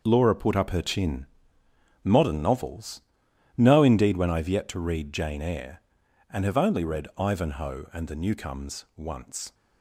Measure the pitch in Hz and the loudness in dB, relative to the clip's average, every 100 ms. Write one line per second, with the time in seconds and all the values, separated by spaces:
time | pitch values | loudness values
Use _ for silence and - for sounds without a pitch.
0 | 110 120 120 101 107 101 92 90 - - | 4 4 4 4 0 0 0 -2 -2 -2
1 | 90 65 69 _ _ _ _ _ _ _ | -2 -4 -10 _ _ _ _ _ _ _
2 | 95 120 135 76 80 127 64 69 - - | 2 4 4 0 0 0 -4 -12 -16 -16
3 | _ _ _ _ _ - 120 147 139 107 | _ _ _ _ _ 4 6 8 8 6
4 | 104 90 87 82 80 98 - 92 85 82 | 4 2 0 0 -2 -4 -4 -6 -4 -4
5 | 73 76 78 73 80 78 64 82 _ _ | -6 -6 -6 -4 -6 -8 -10 -18 _ _
6 | _ _ _ - 98 120 196 147 82 78 | _ _ _ -4 0 0 0 0 -2 -4
7 | 73 - 98 98 80 69 71 65 - 85 | -8 -4 -2 -2 -4 -4 -8 -10 -12 -10
8 | 82 76 92 104 76 67 69 - - - | -8 -4 -4 -4 -6 -10 -12 -14 -16 -14
9 | 78 67 - - - _ _ _ | -10 -10 -12 -14 -14 _ _ _